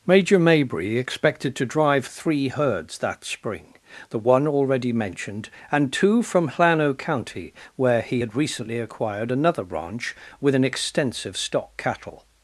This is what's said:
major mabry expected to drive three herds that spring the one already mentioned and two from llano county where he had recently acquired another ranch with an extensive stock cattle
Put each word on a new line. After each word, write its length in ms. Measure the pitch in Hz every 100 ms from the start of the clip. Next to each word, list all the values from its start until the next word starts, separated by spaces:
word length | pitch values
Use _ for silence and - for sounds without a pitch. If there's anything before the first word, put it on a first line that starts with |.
| -
major 320 | 190 180 190
mabry 580 | 165 160 131 78 95 117
expected 580 | 131 - 156 147 143
to 100 | 131
drive 420 | 123 156 151 139 -
three 400 | - 165 151 135
herds 500 | - 147 95 80 -
that 260 | 107 -
spring 520 | - - 120 90 - - _ - -
the 80 | 117
one 300 | 110 127 151
already 440 | 143 135 135 123
mentioned 600 | 117 104 80 - 104 - - -
and 220 | 147 139
two 300 | - 196 226
from 280 | 220 180 160 -
llano 380 | 170 160 147
county 580 | 139 - 139 - - 82 - -
where 260 | - 127 117
he 200 | - 127
had 140 | 117
recently 460 | 113 151 - 110 117
acquired 540 | 110 - 110 101 120
another 320 | 127 165 160
ranch 520 | 92 82 82 117 - - - -
with 160 | 139
an 120 | 135
extensive 720 | 131 - - - 135 - 104 92
stock 400 | - 131 - -
cattle 480 | 131 - - 78 _ _